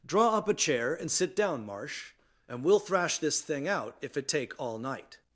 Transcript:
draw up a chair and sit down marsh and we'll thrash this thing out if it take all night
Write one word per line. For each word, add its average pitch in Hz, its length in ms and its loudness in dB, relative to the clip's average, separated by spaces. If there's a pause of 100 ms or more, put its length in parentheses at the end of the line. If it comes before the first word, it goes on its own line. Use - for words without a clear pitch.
draw 214 320 4
up 202 100 0
a 208 60 2
chair 127 400 2
and 165 160 -6
sit 185 260 0
down 165 300 0
marsh 104 460 -10 (360)
and 123 160 -6
we'll 196 160 8
thrash 175 380 0
this 151 240 0
thing 147 260 -4
out 143 340 -2
if - 160 -6
it 139 100 -4
take 139 320 -2
all 117 180 -4
night 123 420 -8 (160)